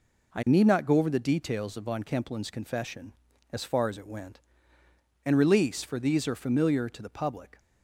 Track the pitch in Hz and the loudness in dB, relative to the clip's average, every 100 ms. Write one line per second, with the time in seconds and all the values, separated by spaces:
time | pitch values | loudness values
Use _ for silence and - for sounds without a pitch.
0 | _ _ _ - 120 160 214 185 143 147 | _ _ _ -4 4 6 6 4 4 2
1 | 160 135 120 160 - 110 104 110 107 113 | 4 -2 0 -2 -2 -4 -4 -8 -6 -6
2 | 104 127 120 117 104 - 107 120 117 - | -4 -6 -4 -8 -8 -10 -6 -6 -6 -12
3 | 90 _ _ _ _ 117 - 131 113 101 | -16 _ _ _ _ -10 -2 0 0 -4
4 | 101 107 92 - _ _ _ _ _ _ | -12 -12 -12 -20 _ _ _ _ _ _
5 | _ _ 139 143 147 208 139 - - 123 | _ _ 0 4 6 6 4 -4 -8 -4
6 | 131 156 139 117 131 127 160 143 117 - | 0 0 -2 -6 -2 2 2 0 -2 -10
7 | 104 - 151 101 90 _ _ _ | -16 -6 -6 -6 -20 _ _ _